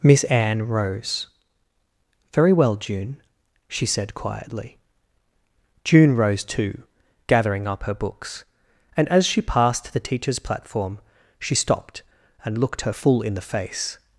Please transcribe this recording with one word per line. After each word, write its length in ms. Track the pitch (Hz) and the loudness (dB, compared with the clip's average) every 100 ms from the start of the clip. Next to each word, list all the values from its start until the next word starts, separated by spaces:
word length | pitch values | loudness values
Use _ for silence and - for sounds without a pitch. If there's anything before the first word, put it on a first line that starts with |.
Miss 200 | 143 139 | 8 6
Anne 400 | - 123 110 110 | 4 0 0 -2
rose: 640 | 110 110 101 98 - - - _ _ _ _ _ _ _ _ _ _ | -2 -2 -2 -4 -6 -8 -10 _ _ _ _ _ _ _ _ _ _
"Very 180 | - 175 | 2 4
well, 240 | 175 131 | 4 4
June," 460 | 104 - 98 107 139 _ _ _ _ _ | 0 -4 -6 -6 -10 _ _ _ _ _
she 180 | - | -6
said 300 | 117 - 101 | -4 -4 -6
quietly. 640 | - 107 104 - 113 123 _ _ _ _ _ _ _ _ _ _ _ | -8 -8 -10 -10 -12 -12 _ _ _ _ _ _ _ _ _ _ _
June 320 | - 160 156 | 4 6 8
rose, 280 | 120 107 101 | 4 2 0
too, 440 | - - 101 - - _ _ _ - | -4 -4 -4 -6 -18 _ _ _ 0
gathering 400 | 120 107 98 101 | 2 2 -2 -4
up 160 | 98 | -6
her 100 | - | -6
books, 500 | 104 101 - - - - _ _ _ _ - | -6 -6 -8 -16 -16 -20 _ _ _ _ -2
and 100 | 151 | 2
as 180 | 180 185 | 2 2
she 160 | - | -2
passed 500 | - 123 120 123 - | 0 2 2 0 -6
the 60 | 113 | -8
teacher's 400 | - 127 - 120 | -4 -6 -4 -6
platform 580 | - 117 - 113 95 101 _ _ _ _ | -6 -8 -6 -6 -6 -8 _ _ _ _
she 180 | - | -4
stopped 500 | - - - - - _ _ _ _ | -4 0 -2 -2 -20 _ _ _ _
and 140 | 117 110 | -6 -2
looked 220 | 127 - | -2 -2
her 120 | 117 | -6
full 320 | - 143 123 | 0 2 2
in 120 | 113 | 0
the 140 | 95 - | -6 -6
face. 500 | 107 90 - - - _ | -8 -6 -8 -10 -12 _